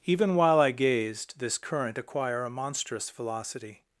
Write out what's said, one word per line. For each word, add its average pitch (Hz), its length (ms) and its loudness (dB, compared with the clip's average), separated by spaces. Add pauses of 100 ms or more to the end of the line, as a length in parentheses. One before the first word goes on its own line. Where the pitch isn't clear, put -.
Even 185 300 4
while 165 240 6
I 139 120 6
gazed, 120 680 0
this 120 200 -4
current 127 380 -4
acquire 123 460 -4
a 123 60 -6
monstrous 131 600 -6
velocity. 113 720 -10 (160)